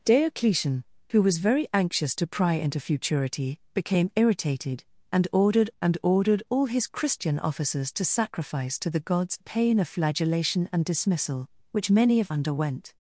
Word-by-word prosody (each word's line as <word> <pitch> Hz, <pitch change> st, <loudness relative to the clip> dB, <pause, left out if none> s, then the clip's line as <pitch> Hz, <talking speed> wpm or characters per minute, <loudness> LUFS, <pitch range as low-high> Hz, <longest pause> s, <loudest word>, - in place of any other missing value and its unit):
Diocletian, 225 Hz, -, +2 dB, 0.3 s
who 220 Hz, -2 st, +6 dB
was 195 Hz, -3 st, +3 dB
very 235 Hz, -, +2 dB
anxious 175 Hz, -8 st, +1 dB
to 175 Hz, -, -1 dB
pry 175 Hz, +1 st, 0 dB
into 155 Hz, -2 st, -2 dB
futurity, 140 Hz, -1 st, -2 dB, 0.2 s
became 185 Hz, -2 st, +1 dB
irritated, 150 Hz, -, 0 dB, 0.3 s
and 185 Hz, 0 st, +2 dB
ordered 210 Hz, +3 st, +4 dB
and 175 Hz, 0 st, +1 dB
ordered 195 Hz, +3 st, +3 dB
all 270 Hz, +3 st, +2 dB
his 250 Hz, -1 st, -1 dB
Christian 170 Hz, -, -2 dB
officers 140 Hz, -3 st, -2 dB
to 195 Hz, -, -3 dB
sacrifice 150 Hz, -, -2 dB
to 170 Hz, -, -3 dB
the 165 Hz, 0 st, -1 dB
gods 180 Hz, +3 st, -2 dB
pain 230 Hz, +3 st, +1 dB
of 190 Hz, -, 0 dB
flagellation 165 Hz, +1 st, 0 dB
and 165 Hz, -3 st, 0 dB
dismissal, 150 Hz, -6 st, -1 dB, 0.2 s
which 205 Hz, -2 st, -1 dB
many 235 Hz, +2 st, +6 dB
of 185 Hz, -, -6 dB
underwent. 150 Hz, -2 st, -3 dB
175 Hz, 150 wpm, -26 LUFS, 150-210 Hz, 0.3 s, who